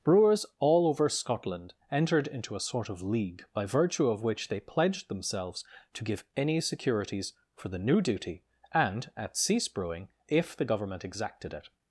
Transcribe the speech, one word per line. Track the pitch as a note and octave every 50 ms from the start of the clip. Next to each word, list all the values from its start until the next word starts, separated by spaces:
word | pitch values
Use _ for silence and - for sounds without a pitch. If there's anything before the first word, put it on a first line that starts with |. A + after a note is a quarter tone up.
| _
Brewers | D3+ E3+ G3+ G#3+ G#3+ G#3+ G#3 - - _ _
all | C3+ D3 D#3+ E3+ E3+
over | D#3+ C#3+ C3+ D3+ C#3+
Scotland | - - - - A#2+ G2+ - G2 F2+ F2 F2 F2+ - _ _ _
entered | C#3 C#3+ E3 D#3 E3+ D3+ C#3
into | C#3+ - C3 G#2+ - G#2+
a | F#2+
sort | - - - A#2+ A2 -
of | G2+ F2 F#2
league | G2 A2 A#2 G#2 F#2 F2 - - _ _
by | G#2+ G#2
virtue | G2 - C3+ F3 F3 - - D3+ B2
of | A2 G2+ A2
which | A2+ G#2+ - -
they | - G#2+ G2+
pledged | _ - - D#3 E3 F#3+ F#3+ - - -
themselves | G#2 F#2+ F#2 - - G2 F#2 F2+ F2 - - - - - - _ _
to | - A2+
give | G#2+ G#2 - - _ _
any | - C#3 D3+ D#3+ D#3+
securities | - - - - - C#3 A#2 G#2 G2 - G2+ G2 F#2+ - _ _ _ _ _
for | - - G2+
the | F#2+ F2+
new | F#2 A#2+ D#3+ A3
duty | F#3 C3 G#2 F#2 - - E2 - _ _ _ _ _ _ -
and | E3 C#3+ G2+ F#2+ A#2 - - _
at | A2 G#2+ F#2+ _
cease | - - - G3+ A#3 -
brewing | - _ G#2 F#2 E2+ E2 E2+ F#2+ - _ _ _
if | - D3+ D#3+ E3 - -
the | - C#3+
Government | A2+ A2 G2+ G#2 G2 F#2+ F2+ -
exacted | F#2+ F2+ G2+ A2 - - _ - E2 D#2
it. | D2+ - - _ _ _ _